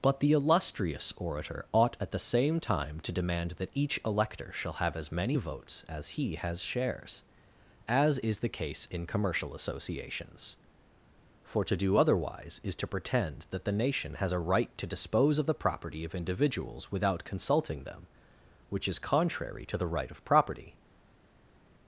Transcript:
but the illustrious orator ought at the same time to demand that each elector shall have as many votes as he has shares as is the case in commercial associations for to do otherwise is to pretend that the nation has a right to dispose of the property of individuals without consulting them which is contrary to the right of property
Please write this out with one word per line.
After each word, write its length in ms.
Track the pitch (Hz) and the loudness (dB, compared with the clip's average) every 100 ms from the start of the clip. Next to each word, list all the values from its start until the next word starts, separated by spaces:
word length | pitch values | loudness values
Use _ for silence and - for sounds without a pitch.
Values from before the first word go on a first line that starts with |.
but 180 | 143 135 | 2 4
the 120 | 147 | 4
illustrious 800 | 151 143 175 - - 90 - - | 4 6 6 4 2 -2 0 -4
orator 520 | - 87 73 - - - | -4 -4 -4 -6 -8 2
ought 240 | 113 120 - | 4 4 2
at 120 | - | -6
the 80 | 98 | -2
same 400 | - 120 143 165 | 2 2 2 0
time 400 | - 87 73 78 | 2 0 0 -4
to 100 | - | -4
demand 400 | 90 87 85 85 | -2 0 0 -2
that 180 | - 90 | -4 -4
each 260 | 139 143 - | -2 -2 -2
elector 480 | - 104 107 - - | 0 0 0 -4 -8
shall 220 | - 85 | -6 -6
have 240 | - 85 82 | 0 -2 -2
as 140 | 78 | -4
many 260 | 85 104 | -2 0
votes 500 | 143 80 67 - - - | 0 -2 -6 -8 -10 -8
as 220 | 80 - | -8 -6
he 260 | - 127 82 | -4 -4 -2
has 260 | 87 87 | -4 -4
shares 600 | - 123 127 - - - - _ - - - - - | -4 -2 -2 -4 -8 -12 -12 _ -20 -20 -20 -16 0
as 300 | 127 151 139 | 4 4 2
is 200 | 110 104 | 0 0
the 100 | 120 | -2
case 380 | - 78 - - | -2 -4 -4 -4
in 160 | 85 85 | -4 -2
commercial 480 | 104 101 85 73 71 | 0 2 0 -4 -4
associations 1000 | - 69 - 80 - - - - - - - _ _ _ _ - - _ | -4 -4 -4 -6 -6 -8 -10 -12 -14 -14 -20 _ _ _ _ -20 -20 _
for 220 | - 110 | -2 0
to 120 | 98 90 | 2 2
do 200 | 95 | 4
otherwise 680 | 107 160 98 78 - 85 - | 6 6 4 0 -8 -8 -6
is 120 | 101 | -4
to 120 | - - | -4 -4
pretend 600 | 95 - 127 85 71 - | -4 0 0 0 -6 -8
that 160 | 95 | -4
the 60 | - | -2
nation 440 | 104 127 - 76 | 0 0 -2 -6
has 180 | 69 95 | -2 0
a 60 | 90 | 0
right 360 | 82 98 120 - | 2 2 2 -6
to 160 | 87 | -4
dispose 460 | 90 - 110 143 147 | -2 2 4 4 4
of 80 | 151 | 0
the 80 | |
property 500 | 151 - 85 - 82 | 0 0 -2 -8 -6
of 80 | 82 | -4
individuals 800 | 90 87 95 143 104 62 57 - | -4 -2 2 2 2 -6 -10 -6
without 320 | 98 98 87 | 0 2 0
consulting 600 | - 95 - 151 - 71 | -4 -4 2 2 2 -8
them 260 | 67 - 87 - - - - - - | -8 -12 -18 -20 -20 -20 -20 -20 -6
which 180 | 98 - | -2 -2
is 120 | 87 | -2
contrary 680 | - 147 175 - 58 52 | 2 2 4 -2 -6 -8
to 140 | - 82 | -4 -2
the 80 | 87 | 0
right 240 | 82 65 | 0 -4
of 120 | - | -10
property 540 | - 151 - 67 - - _ - _ _ _ _ _ _ _ _ | 4 6 6 -4 -12 -20 _ -20 _ _ _ _ _ _ _ _